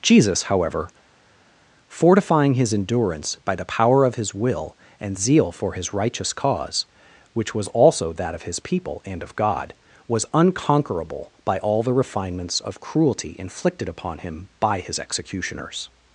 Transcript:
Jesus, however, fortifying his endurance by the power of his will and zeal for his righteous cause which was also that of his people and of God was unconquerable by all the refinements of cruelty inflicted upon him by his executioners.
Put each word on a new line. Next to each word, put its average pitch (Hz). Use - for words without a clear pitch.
Jesus, 120
however, 82
fortifying 165
his 120
endurance 98
by 95
the 90
power 127
of 123
his 107
will 98
and 98
zeal 107
for 90
his 90
righteous 101
cause -
which 113
was 104
also 117
that 85
of 85
his 87
people 85
and 92
of -
God 90
was 113
unconquerable 131
by 98
all 107
the 123
refinements 92
of -
cruelty 123
inflicted 95
upon 82
him 85
by 104
his -
executioners. -